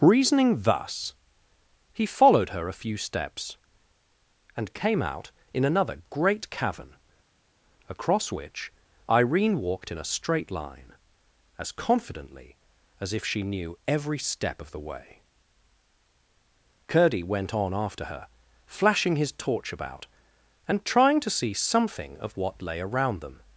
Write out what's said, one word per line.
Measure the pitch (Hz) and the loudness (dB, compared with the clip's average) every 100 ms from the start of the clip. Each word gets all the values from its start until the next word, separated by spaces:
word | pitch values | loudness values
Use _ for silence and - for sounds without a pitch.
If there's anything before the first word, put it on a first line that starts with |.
Reasoning | 151 240 262 277 254 151 | 8 8 6 4 4 4
thus, | 98 78 - - - - _ _ _ _ _ _ _ | 2 2 -2 -10 -10 -14 _ _ _ _ _ _ _
he | - 214 | -4 -4
followed | - 269 151 95 | 8 8 8 2
her | 92 85 | -2 -4
a | |
few | - 113 107 | -6 -6 -6
steps, | - 87 71 - - - _ _ _ _ _ _ _ _ _ - | -4 -4 -4 -8 -12 -14 _ _ _ _ _ _ _ _ _ -8
and | 110 | -8
came | - 208 202 | -4 0 0
out | 85 71 - _ _ | -2 -6 -14 _ _
in | 131 | 0
another | 135 185 151 71 - | 2 2 0 -4 -10
great | 143 180 208 - | 0 0 0 -6
cavern, | - 107 90 67 - _ _ _ _ _ _ _ _ - | -4 -4 -4 -16 -20 _ _ _ _ _ _ _ _ -16
across | 95 - 208 - | -6 0 0 0
which | 82 69 - - _ _ _ - | -6 -8 -12 -14 _ _ _ 2
Irene | 117 123 170 220 175 | 4 6 4 2 2
walked | 90 92 - | -2 -4 -6
in | 82 | -8
a | 76 | -6
straight | - - 160 - | -6 -2 -2 -2
line, | 90 73 67 60 - _ _ _ _ _ - | -6 -6 -12 -20 -20 _ _ _ _ _ -10
as | 85 | -10
confidently | - - 240 - 78 69 67 64 - _ _ _ _ | -6 0 0 0 -12 -12 -18 -20 -20 _ _ _ _
as | 98 | -4
if | 107 | -4
she | - 110 | -2 -4
knew | 98 98 85 85 - | -2 -4 -6 -6 -2
every | 147 143 151 | -2 -2 -6
step | - - 92 - | -6 -4 -4 -4
of | 76 | -12
the | 78 | -10
way. | 76 65 - - _ _ _ _ _ _ _ _ _ _ _ _ _ _ _ _ - | -10 -12 -14 -20 _ _ _ _ _ _ _ _ _ _ _ _ _ _ _ _ 0
Curdie | 160 175 104 | 4 4 2
went | 85 101 95 | -2 -2 -2
on | 110 95 | -2 -2
after | 98 107 - | -2 -4 -6
her, | - 71 - _ _ _ _ | -10 -10 -14 _ _ _ _
flashing | - 208 202 185 151 | 2 2 4 0 0
his | 147 | 0
torch | - - 113 - | -2 -4 -4 -4
about, | 73 69 67 - _ _ _ _ _ - | -8 -10 -10 -18 _ _ _ _ _ -4
and | 202 - | -4 2
trying | 240 269 302 | 4 6 4
to | 226 | 0
see | - 117 | -2 -2
something | 101 - 226 226 - 73 80 | -2 0 2 0 -4 -12 -8
of | 104 - | -8 -4
what | 95 - | -6 -4
lay | 87 82 | -8 -6
around | 95 127 135 92 | -4 -2 0 -2
them. | 73 - - | -8 -16 -20